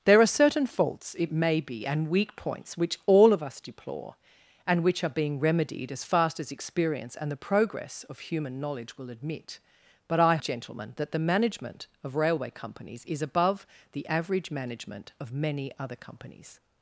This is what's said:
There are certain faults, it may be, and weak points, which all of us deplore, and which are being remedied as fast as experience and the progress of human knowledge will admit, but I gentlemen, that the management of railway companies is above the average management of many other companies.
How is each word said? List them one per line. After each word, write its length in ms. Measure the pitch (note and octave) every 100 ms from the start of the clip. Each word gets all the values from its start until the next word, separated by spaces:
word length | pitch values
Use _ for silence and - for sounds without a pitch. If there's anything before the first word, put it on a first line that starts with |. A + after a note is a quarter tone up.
There 180 | - G#3+
are 180 | A3+ -
certain 260 | D4 D4+
faults, 500 | C4+ - D3 - - -
it 120 | E3
may 300 | D#3 E3 D#3+
be, 240 | C#3 A#2
and 240 | A2+ D3 D#3
weak 260 | F#3 G#3+
points, 400 | - D#3 - -
which 220 | - E3+ -
all 280 | - G3 A3+
of 100 | G3
us 180 | C#3+ -
deplore, 540 | - - - - - - _ _ _ _
and 180 | - F3
which 200 | F3 F3
are 60 | D#3+
being 300 | D#3+ D3 C#3+
remedied 520 | D#3 E3 D#3 - B2+
as 120 | C3+
fast 360 | - F3 E3 -
as 120 | C#3+
experience 640 | C#3 - - E3 C#3 B2
and 160 | - D3
the 60 | D3
progress 640 | - G3+ A3 - - -
of 120 | - -
human 420 | - D#3+ C#3+ C3
knowledge 380 | D3 C3+ A#2 -
will 140 | B2+
admit, 480 | A2+ C#3+ D#3 - - _ _ _ _ _
but 120 | E3
I 180 | E3 D#3+
gentlemen, 540 | - B2 - A2+ G#2+ B2
that 160 | D3+
the 60 | D#3+
management 680 | D#3+ F#3+ A#3 - D3 D#3 - _
of 140 | C#3 C#3
railway 340 | D#3 D#3+ A#2+
companies 540 | - A2+ G#2+ G#2+ A#2+
is 160 | - D3
above 460 | D3 F3 F3+ G3 - - _
the 140 | C#3+ -
average 440 | D#3+ E3+ F#3+ -
management 640 | C#3+ B2+ A#2 - G#2 - _
of 140 | A#2+
many 360 | C3+ D3+ C#3+ C3+ -
other 180 | C3+ B2
companies. 640 | - - B2 - C3 - _ _